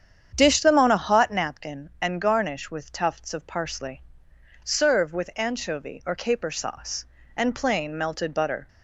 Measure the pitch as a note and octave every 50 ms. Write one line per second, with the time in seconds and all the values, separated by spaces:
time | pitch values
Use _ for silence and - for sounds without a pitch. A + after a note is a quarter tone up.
0 | _ _ _ _ _ _ - - C4+ D4 C4+ - - D#4 D4+ D4 C4 B3 A3+ F#3
1 | - - G#3 A3 A#3+ - G#3 F#3+ E3 D3+ D3 - - D#3 D3 C#3 C#3+ - - -
2 | F3+ F3+ F3+ F3 G3 G#3 A3 A3+ G#3+ D#3 C#3 C3+ - - E3 D#3 D3 - - -
3 | F3+ E3 - - - - - D#3 - - - E3+ E3 D#3+ - - C#3 C3 C3 -
4 | - - - - - - - - - - - - - - - - D4+ D4+ C4 G#3
5 | E3+ D3+ E3 F3 F3 - - - A3 A#3 B3 A#3+ - - D#3 C#3+ C#3+ C3 - -
6 | - F3+ F3+ - - A#3 A#3+ A#3 - D#3 D#3 - - - - - - - - -
7 | - _ _ - - - - - A#3 B3 A#3+ - - B3+ A3 E3+ D3+ D3+ D3+ D#3+
8 | D#3+ D#3+ D#3+ - E3+ D#3+ D3 D#3 D#3 D3 C3 - - - _ _